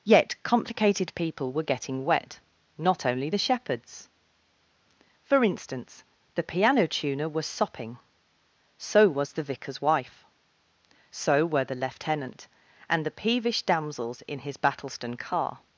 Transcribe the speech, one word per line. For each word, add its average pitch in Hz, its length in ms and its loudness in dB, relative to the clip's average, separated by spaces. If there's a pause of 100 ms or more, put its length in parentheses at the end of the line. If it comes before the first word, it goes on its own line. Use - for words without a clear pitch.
Yet 202 400 6
complicated 214 720 0
people 156 360 -4
were 151 120 -2
getting 131 420 -4
wet - 340 0 (380)
not 175 280 0
only 131 240 -2
the 175 100 -2
shepherds. - 720 -4 (1120)
For 277 220 4
instance, 139 600 -4 (320)
the 165 80 0
piano 202 440 2
tuner 147 400 -4
was 156 180 -4
sopping. - 520 -6 (800)
So 208 320 6
was 143 240 -2
the 160 100 -4
vicar's 139 380 -8
wife. 143 440 0 (840)
So 151 340 2
were 151 200 0
the 131 100 -8
lieutenant 131 720 -6 (420)
and 160 160 0
the 156 60 -2
peevish 233 520 -2
damsels 147 640 -2
in 143 120 -8
his 139 180 -8
Battleston 127 600 -4
car. - 420 -4 (180)